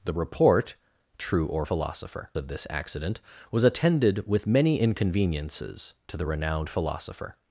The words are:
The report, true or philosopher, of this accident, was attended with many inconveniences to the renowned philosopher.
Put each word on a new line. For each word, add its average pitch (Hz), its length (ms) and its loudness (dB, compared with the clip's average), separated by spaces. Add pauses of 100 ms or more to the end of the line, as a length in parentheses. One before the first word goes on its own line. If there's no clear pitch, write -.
The 120 80 -2
report, 90 600 2 (420)
true 85 280 0
or 76 200 -4
philosopher, - 720 -6
of 71 120 -6
this 73 220 -8
accident, 78 500 -6 (300)
was 117 140 2
attended 123 640 4
with 104 200 0
many 143 340 4
inconveniences 90 1120 0 (140)
to - 80 -10
the 80 100 -2
renowned 78 440 -2
philosopher. - 680 -6 (140)